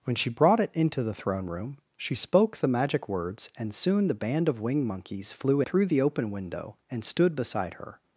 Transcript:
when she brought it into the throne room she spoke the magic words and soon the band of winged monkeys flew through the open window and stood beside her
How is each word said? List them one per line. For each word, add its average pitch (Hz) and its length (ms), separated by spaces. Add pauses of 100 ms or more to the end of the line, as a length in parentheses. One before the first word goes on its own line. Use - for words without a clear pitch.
when 123 120
she - 160
brought 180 280
it 208 140
into 156 300
the 110 100
throne 95 320
room 101 320 (180)
she - 200
spoke 214 420
the 143 100
magic 131 400
words 92 520
and 110 160
soon 196 320
the 143 80
band 139 340
of 120 100
winged 127 280
monkeys 95 440
flew 139 300
through 185 260
the 147 140
open 131 300
window 95 460 (120)
and 117 140
stood 170 320
beside 107 380
her - 260 (180)